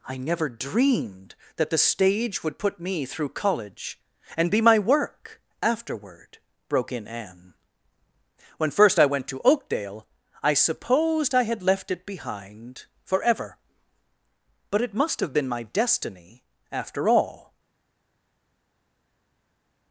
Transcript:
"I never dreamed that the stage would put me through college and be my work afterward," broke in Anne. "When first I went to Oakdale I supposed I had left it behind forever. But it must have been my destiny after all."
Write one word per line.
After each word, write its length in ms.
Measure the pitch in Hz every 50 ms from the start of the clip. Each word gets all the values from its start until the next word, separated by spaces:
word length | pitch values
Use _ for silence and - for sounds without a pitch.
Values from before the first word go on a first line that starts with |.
| _
"I 120 | - 135
never 320 | 131 127 151 170 170 160 135
dreamed 840 | 120 113 131 139 151 226 269 285 254 175 127 104 92 92 95 - - _ - - _
that 120 | - 156 -
the 80 | 165
stage 680 | 151 - - - - 190 190 202 214 233 233 180 - -
would 140 | 156 -
put 220 | - - 202 - -
me 260 | 170 185 190 165 135
through 240 | 120 - - 151 139
college 720 | _ - - 202 175 127 104 101 - - - - - _ _ _ _ _ _ - -
and 140 | - 170 175
be 120 | 170 226
my 180 | 220 226 226 214
work 640 | 190 196 277 302 262 - _ _ _ - - _ _ _ _ _
afterward," 760 | - 220 233 220 - - 127 104 104 95 85 87 - _ - - _ _ _ _ _ _
broke 220 | 147 131 120 -
in 160 | 127 117 104
Anne. 460 | 110 113 117 107 92 90 87 90 92 - _ _ _ _ _ _ _ _ _ _ _ _ _ _ _ _ _ - - -
"When 140 | _ 160 151
first 280 | - - 208 190 - 175
I 80 | 151
went 220 | 139 143 135 127 -
to 140 | 135 131 -
Oakdale 600 | 240 311 - - _ 135 110 101 98 101 107 - _ _ _ _ _ _ -
I 120 | - 147 151
supposed 800 | - - - 160 - - - 247 294 320 320 320 311 294 - -
I 80 | 254
had 200 | 240 202 233 202
left 280 | 185 185 196 190 - -
it 160 | 185 175 _
behind 800 | - 202 151 - 127 107 101 98 98 104 110 117 123 127 - - _ _ _ _
forever. 540 | - 185 202 - 240 226 - 110 101 - _ _ _ _ _ _ _ _ _ _ _ _ _ _ _ _ _ _ _ _ _ _ _
But 120 | - 208
it 120 | 240 220 190
must 260 | 214 240 220 - -
have 120 | 185 151
been 160 | 127 147 139 131
my 160 | 123 120 117
destiny 800 | 101 - 190 240 233 - - - 120 98 90 85 90 113 - _ _ _ _ _ _
after 360 | - 131 - - - 143 156 208
all." 460 | 240 208 113 90 - - - _ _ _ _ _ _ _ _ _ _ _ _ _ _ _ _ _ _ _ _ _ _ _ _ _ _ _ _ _ _ _ _ _ _ _ _ _ _ _ _ _ _ _ _ _ _ _ _ _